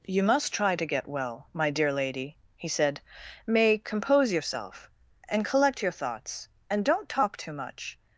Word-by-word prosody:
You 195 0 +1
must 255 +8 +3
try 200 -3 +2
to 165 - -1
get 140 -3 -2
well, 130 -5 -6
my 155 -2 +1
dear 145 -1 +1
lady," 135 +1 -3 0.2
he 170 - -8
said;" 145 -3 +1 0.4
may 225 -1 +5
compose 240 +5 +2
yourself, 165 -4 -4 0.4
and 210 0 0
collect 270 -2 +3
your 185 - +2
thoughts, 120 -10 -7 0.2
and 205 0 0
don't 345 +8 +2
talk 270 -7 +1
too 160 - -9
much. 145 -2 -9
180 Hz, 170 wpm, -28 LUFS, 145-220 Hz, 0.4 s, may